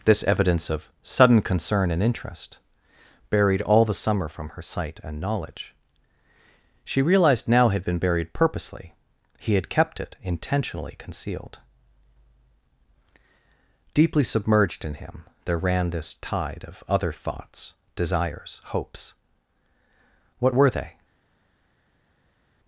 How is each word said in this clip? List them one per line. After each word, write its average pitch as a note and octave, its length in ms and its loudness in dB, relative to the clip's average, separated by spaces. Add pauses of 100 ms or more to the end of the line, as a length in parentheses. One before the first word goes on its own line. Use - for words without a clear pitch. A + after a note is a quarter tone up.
This G#2 180 4
evidence F#2 480 2
of D#2 200 -6 (120)
sudden A#2+ 380 6
concern F#2+ 500 0
and E2+ 100 0
interest, - 560 -4 (720)
buried G2+ 320 2
all A2 240 4
the A2 80 -2
summer G2 340 -2
from D#2 220 -10
her - 120 -14
sight D#2+ 420 -6
and D2+ 160 -8
knowledge, F2 560 -8 (1080)
she - 200 0
realized D#3+ 440 4
now A#2+ 220 6
had G2 140 0
been F2 160 -2
buried E2+ 340 0
purposely, - 600 -2 (440)
he A2+ 140 -2
had F#2+ 160 0
kept - 300 0
it - 240 -10
intentionally F2+ 760 -4
concealed. - 600 -8 (2250)
Deeply D#3 300 4
submerged G#2+ 600 0
in D2+ 120 -6
him D2 280 -14 (220)
there E2+ 140 -2
ran F2+ 320 0
this E2 240 -4
tide D#2 520 -6
of - 200 -20
other F#2+ 240 0
thoughts, - 640 -10 (220)
desires, E2+ 680 -4
hopes. - 480 -8 (1300)
What B2+ 160 2
were C3 180 4
they? - 280 -10 (1700)